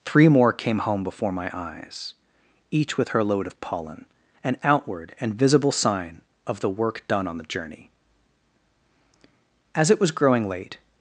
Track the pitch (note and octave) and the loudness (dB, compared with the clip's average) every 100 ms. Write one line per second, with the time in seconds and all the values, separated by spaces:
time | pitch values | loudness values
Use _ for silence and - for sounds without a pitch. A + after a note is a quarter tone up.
0 | - D3+ D#3+ C3+ A#2+ - - G#2+ A2 G2+ | 4 6 8 8 4 2 -4 -2 -2 -2
1 | F#2+ - G#2+ F#2 F2+ F2+ E2+ D#2+ - - | -4 -4 -6 -4 -8 -10 -12 -14 -16 -16
2 | - - _ _ _ _ _ D#3 D3 - | -16 -18 _ _ _ _ _ -4 -2 -2
3 | B2 A#2 G#2 G2+ F2+ - - F2+ D#2+ D#2+ | -2 0 0 -2 -4 -10 -10 -8 -10 -16
4 | - _ _ _ C3+ B2 D3+ D3 - F2 | -20 _ _ _ -6 -2 0 0 -2 -12
5 | D#2+ - A#2 G#2 C3+ C#3+ C#3 - A#2 G2 | -12 -8 -6 2 4 4 2 0 0 -2
6 | E2+ E2 _ _ - G#2 G#2+ F#2+ A2+ - | -6 -16 _ _ -10 -6 -6 -2 -6 -6
7 | - G#2 F#2 E2 D#2 F2+ D#2+ E2 - _ | -4 -4 -4 -8 -10 -10 -10 -16 -20 _
8 | _ _ _ _ _ _ _ _ _ _ | _ _ _ _ _ _ _ _ _ _
9 | _ _ _ _ _ _ _ D#3 D#3+ G#3+ | _ _ _ _ _ _ _ 0 4 4
10 | F#3 - C#3+ B2 G#2 F#2 G2 - _ _ | 2 2 2 4 0 -6 -10 -18 _ _